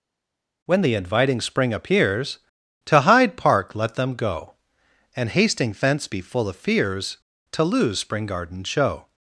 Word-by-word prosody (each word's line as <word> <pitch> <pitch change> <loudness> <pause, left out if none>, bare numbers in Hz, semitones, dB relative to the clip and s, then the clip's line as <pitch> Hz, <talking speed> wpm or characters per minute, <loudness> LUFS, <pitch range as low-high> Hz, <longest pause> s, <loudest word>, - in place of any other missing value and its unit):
When 180 +4 +2
the 130 - +2
inviting 115 +6 +1
Spring 130 -1 -1
appears, 190 - 0 0.5
To - - +6
Hyde 250 +2 +6
Park 100 +1 +2
let 110 +1 -4
them 130 0 -3
go, 105 - -6 0.6
And 120 -2 -3
hasting 165 - +1
thence 140 +7 0
be 100 -4 -7
full 105 +4 -4
of - - -9
fears 100 - -2 0.4
To 160 - +1
lose 160 - 0
Spring 110 0 -4
Garden 90 0 -8
show. - - -1
115 Hz, 150 wpm, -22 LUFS, 100-145 Hz, 0.6 s, To